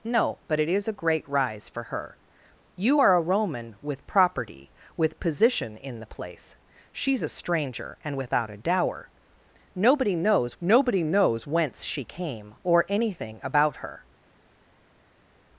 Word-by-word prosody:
No, 230 0 0
but 155 -1 0
it 155 - +2
is 200 +5 +1
a 220 - -1
great 165 -6 -1
rise 130 -7 0
for - - -7
her; - - -8 0.6
you 265 +10 +3
are 190 -9 +7
a 175 - +4
Roman, 160 - -2
with 145 -2 -7
property, 125 - 0 0.2
with 160 -1 -1
position 170 - +2
in 125 -1 -10
the 110 - -11
place; 90 -4 -4 0.4
she's 270 -2 +1
a - - -1
stranger, 155 -8 -2
and 145 -2 -4
without 125 -4 -1
a 105 - -12
dower: 175 - -1 0.6
nobody 225 -1 +3
knows 170 - +1
nobody 215 0 +4
knows 155 - +2
whence 160 -1 0
she 140 -5 -1
came, 110 -13 -8
or 170 -1 +4
anything 200 - -2
about 150 0 +2
her. - - -11
160 Hz, 145 wpm, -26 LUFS, 125-195 Hz, 0.6 s, are